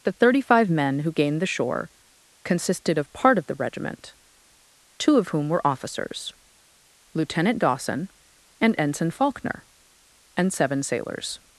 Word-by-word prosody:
The 205 - +1
thirty 245 +8 +5
five 230 -4 +5
men 140 -4 +1
who 165 +3 -2
gained 150 0 +1
the - - +2
shore, 190 - -2 0.5
consisted 180 -2 0
of 145 -3 -2
part 260 0 +5
of - - -3
the - - -4
regiment, - - -7 0.8
two 305 -5 +5
of 210 - +2
whom 150 -2 -2
were 175 -2 +1
officers, 140 -2 -4 0.8
Lieutenant 170 +8 0
Dawson 140 - -1 0.5
and 225 0 +5
Ensign 155 +2 0
Faulkner, 275 +10 -2 0.7
and 180 +1 +2
seven 140 -5 0
sailors. 140 - -5
170 Hz, 140 wpm, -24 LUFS, 150-225 Hz, 0.8 s, thirty